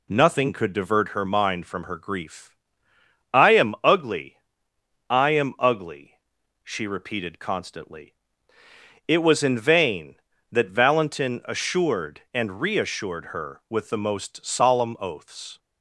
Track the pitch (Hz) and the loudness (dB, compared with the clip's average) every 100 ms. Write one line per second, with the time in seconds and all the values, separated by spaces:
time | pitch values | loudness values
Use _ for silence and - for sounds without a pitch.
0 | _ 104 160 - 135 - 110 98 90 107 | _ 4 4 4 -4 -2 -2 -2 0 0
1 | 101 104 95 104 98 90 85 92 87 82 | 0 -4 -2 0 0 -2 -6 -10 -10 -12
2 | - 98 80 - - _ _ _ _ _ | -6 -8 -8 -18 -20 _ _ _ _ _
3 | _ _ _ 127 180 220 123 104 147 190 | _ _ _ 4 6 6 2 2 4 4
4 | 131 90 69 _ _ _ _ _ _ _ | 2 -6 -8 _ _ _ _ _ _ _
5 | _ 127 143 151 135 - 127 113 85 73 | _ 2 2 2 -2 0 0 0 -6 -16
6 | - _ _ _ _ _ - - 104 95 | -20 _ _ _ _ _ -12 -8 -6 -8
7 | - 104 87 82 - 95 90 - 78 80 | -8 -8 -8 -10 -6 -6 -6 -16 -16 -18
8 | 76 _ _ _ _ _ - - - _ | -20 _ _ _ _ _ -20 -20 -20 _
9 | - 165 165 151 139 120 110 170 143 92 | 0 2 4 4 2 0 4 4 4 -2
10 | 73 - _ _ _ 113 95 104 127 160 | -10 -20 _ _ _ -2 0 4 4 4
11 | 156 - 131 120 - 113 - 180 170 104 | 0 -2 -4 -4 -6 -6 -2 0 0 0
12 | 76 76 _ 123 110 95 175 196 104 - | -4 -14 _ -4 -4 -4 -2 -2 -2 -4
13 | 101 82 - 90 73 69 _ 110 - 110 | -6 -8 -10 -10 -10 -14 _ -6 -4 -4
14 | 104 101 - - - - 127 123 117 113 | -2 -4 -8 -14 -10 2 4 4 0 -4
15 | 95 76 _ - - - _ _ | -10 -10 _ -18 -16 -18 _ _